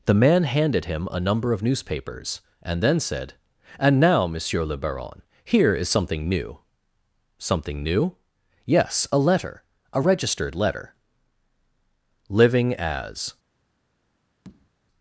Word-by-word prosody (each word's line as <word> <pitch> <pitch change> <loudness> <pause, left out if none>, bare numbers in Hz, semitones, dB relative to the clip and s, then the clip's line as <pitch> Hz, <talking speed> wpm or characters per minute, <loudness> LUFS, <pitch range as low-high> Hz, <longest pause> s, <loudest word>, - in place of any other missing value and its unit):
The 105 - +4
man 140 - +6
handed 150 0 +1
him 85 +2 -5
a 90 - -4
number 110 +6 0
of 105 - -4
newspapers, 125 +2 -4 0.2
and 85 0 -4
then 160 +4 +3
said: 145 - -4 0.4
"And 140 -1 +4
now, 170 - +5
Monsieur 80 -1 -2
le 75 -1 -5
Baron, 70 - -8 0.2
here - - +4
is - - -2
something 80 0 0
new." 95 -1 -4 0.8
"Something 75 0 -4
new?" 125 - 0 0.5
"Yes, - - +3
a 140 - +3
letter. 175 +5 0 0.3
A 135 - +1
registered 180 - +1
letter." - - -3 1.4
Living 120 +3 +4
as 75 - -5
115 Hz, 120 wpm, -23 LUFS, 85-140 Hz, 1.4 s, man